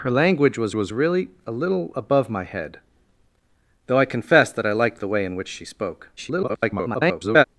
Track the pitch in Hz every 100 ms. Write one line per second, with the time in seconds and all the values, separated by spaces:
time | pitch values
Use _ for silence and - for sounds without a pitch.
0 | 131 123 170 170 143 - 110 107 95 110
1 | 156 180 - _ - 117 175 185 170 135
2 | 107 139 113 104 90 98 76 - _ _
3 | _ _ _ _ _ _ _ _ - 127
4 | 131 123 - 160 127 - 107 107 117 -
5 | 101 104 95 90 95 - 85 - 98 80
6 | - - - 170 196 - 110 98 92 107
7 | 170 78 98 131 139